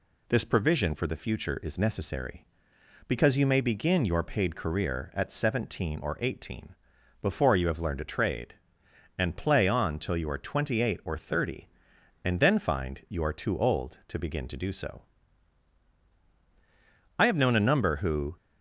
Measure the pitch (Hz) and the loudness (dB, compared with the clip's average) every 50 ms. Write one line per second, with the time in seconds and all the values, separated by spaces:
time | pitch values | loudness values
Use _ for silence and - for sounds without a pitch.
0 | _ _ _ _ _ _ - 117 - - - 113 104 147 175 143 107 80 76 - | _ _ _ _ _ _ 2 2 4 4 2 2 4 4 2 2 2 0 0 -2
1 | 87 78 80 - - 110 110 107 - 85 69 - - 80 - - 95 127 - - | -2 -4 -4 -4 -4 -4 -4 -2 -2 -4 -4 -4 -6 -6 -2 0 0 0 0 -2
2 | - - - 67 64 - - - _ _ _ _ _ _ _ _ _ _ - - | -2 -2 -4 -4 -8 -10 -12 -14 _ _ _ _ _ _ _ _ _ _ -20 -20
3 | - - 175 - 160 147 127 139 139 135 135 135 123 123 110 101 - 165 185 180 | -6 -6 0 4 4 4 6 4 2 4 2 2 2 0 -2 0 0 0 2 2
4 | 131 90 85 85 85 - - 110 98 85 85 - - 82 82 101 95 73 64 65 | 2 2 2 0 0 -2 -2 -2 -2 -2 -2 -4 -4 -2 0 0 0 -2 -2 -4
5 | 65 - - 95 95 - - - - 110 - 127 - - - - 95 80 76 - | -6 -6 -4 -4 -4 -2 -2 0 0 0 0 -2 -4 -6 -6 -4 -4 -4 -4 -4
6 | - 73 73 - 117 127 - - - - 64 57 - - - _ _ _ _ _ | -4 -6 -4 -4 -4 -4 -4 -6 -10 -10 -10 -12 -14 -18 -20 _ _ _ _ _
7 | _ _ _ _ - 101 - - 147 131 107 92 87 85 78 78 82 78 69 65 | _ _ _ _ -4 -4 0 4 4 4 6 4 4 2 0 0 -2 -4 -4 -4
8 | 67 - - - 117 95 67 58 57 - - _ _ _ _ _ _ _ _ - | -8 -8 -4 -2 -2 -2 -2 -6 -10 -14 -18 _ _ _ _ _ _ _ _ -20
9 | _ _ _ - 92 87 87 - - 151 151 127 98 92 110 123 107 82 76 78 | _ _ _ -2 -2 -2 -2 -4 0 2 4 4 4 4 2 2 0 0 -2 -4
10 | - - 87 85 80 76 71 67 - - - 143 147 147 127 107 120 117 87 - | -4 -2 -2 -2 -2 -4 -6 -6 -8 -4 -4 -4 -2 0 0 0 0 0 -2 -4
11 | _ 92 78 78 - - - 170 147 87 67 - - _ _ _ _ _ _ _ | _ -8 -8 -8 -6 -4 -2 -2 -2 -2 -6 -10 -14 _ _ _ _ _ _ _
12 | _ _ _ _ - 92 90 90 139 170 214 214 - - 73 67 65 65 67 - | _ _ _ _ -2 0 2 4 4 4 4 2 0 -2 -2 -2 -4 -6 -8 -12
13 | - _ 104 85 78 78 76 - - 110 90 - 104 123 107 69 62 - - - | -12 _ -4 -2 -2 -2 -2 -2 -2 -2 0 0 0 0 0 0 -4 -6 -12 -18
14 | _ - - 80 85 78 - 76 64 - - 71 90 98 92 - - - - - | _ -10 -8 -6 -6 -4 -4 -6 -6 -6 -8 -6 -6 -6 -6 -6 -8 -8 -10 -12
15 | - _ _ _ _ _ _ _ _ _ _ _ _ _ _ _ _ _ _ _ | -20 _ _ _ _ _ _ _ _ _ _ _ _ _ _ _ _ _ _ _
16 | _ _ _ _ _ _ _ _ _ _ _ _ _ _ _ _ _ _ _ _ | _ _ _ _ _ _ _ _ _ _ _ _ _ _ _ _ _ _ _ _
17 | _ _ _ - 202 247 208 151 131 127 120 110 101 120 151 143 101 87 76 73 | _ _ _ 2 2 4 4 4 4 6 6 6 6 6 4 4 4 2 2 2
18 | 85 85 78 73 73 73 85 _ _ _ _ _ | 2 0 2 2 0 -4 -6 _ _ _ _ _